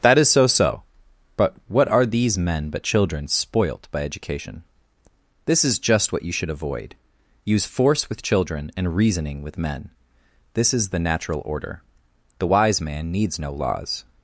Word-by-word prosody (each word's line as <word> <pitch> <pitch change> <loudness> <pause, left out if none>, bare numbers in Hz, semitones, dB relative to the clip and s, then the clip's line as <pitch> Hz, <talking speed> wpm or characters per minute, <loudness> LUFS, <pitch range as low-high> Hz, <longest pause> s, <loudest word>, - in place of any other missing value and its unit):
That 125 +3 +8
is 155 -2 +8
so 130 -2 +7
so, 130 +1 +3 0.6
but - - +3
what - - +3
are 125 - +4
these 115 0 +1
men 85 -4 -3
but - - -6
children 80 -9 0
spoilt - - 0
by 75 - -4
education? 70 0 -8 0.8
This 165 +1 +5
is 135 -5 +3
just 110 -1 +3
what - - -3
you 85 - -6
should 90 0 -3
avoid. 75 -2 -7 0.5
Use 105 -1 +1
force 145 +3 +2
with 110 +1 -8
children 80 -7 -1
and 90 -3 -3
reasoning 85 -9 0
with 75 +2 -12
men; 75 -5 -6 0.6
this 115 +3 +4
is 115 -6 +1
the 95 - -3
natural 80 -1 -2
order; 75 -1 -8 0.6
the 90 - -1
wise 105 +1 +4
man 80 +1 -7
needs 105 +1 -1
no 70 -3 -7
laws. 70 +1 -4
90 Hz, 170 wpm, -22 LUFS, 75-115 Hz, 0.8 s, That